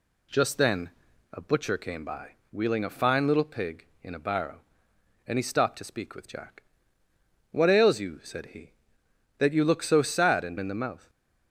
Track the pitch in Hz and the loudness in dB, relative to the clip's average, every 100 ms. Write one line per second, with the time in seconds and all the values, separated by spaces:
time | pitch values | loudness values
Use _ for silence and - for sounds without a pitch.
0 | _ _ _ 139 131 - 131 95 85 _ | _ _ _ 0 0 2 2 2 -6 _
1 | _ _ _ - 87 147 - 95 - 82 | _ _ _ -16 -2 -2 0 -4 -4 -10
2 | 76 71 67 _ _ 104 113 113 101 - | -10 -12 -14 _ _ -4 0 0 -2 0
3 | 127 135 139 147 151 - 87 80 _ _ | 2 2 2 2 0 -4 -6 -8 _ _
4 | 92 85 90 98 78 - _ _ _ _ | -14 -8 -4 -4 -4 -12 _ _ _ _
5 | _ _ - 117 123 - 120 - - - | _ _ -4 -4 -2 0 0 -2 -12 -10
6 | 98 - - - 78 - _ _ _ _ | -10 -14 -14 -14 -14 -20 _ _ _ _
7 | _ _ _ _ _ - 170 202 226 123 | _ _ _ _ _ 0 4 6 4 2
8 | 95 73 - 85 - - - _ _ _ | -6 -10 -12 -12 -12 -18 -20 _ _ _
9 | _ _ _ _ 143 156 151 165 - 156 | _ _ _ _ 2 4 2 2 4 4
10 | 139 - 175 101 87 87 95 101 123 80 | 4 2 4 2 -2 -6 -6 -4 -6 -8
11 | _ _ _ _ _ | _ _ _ _ _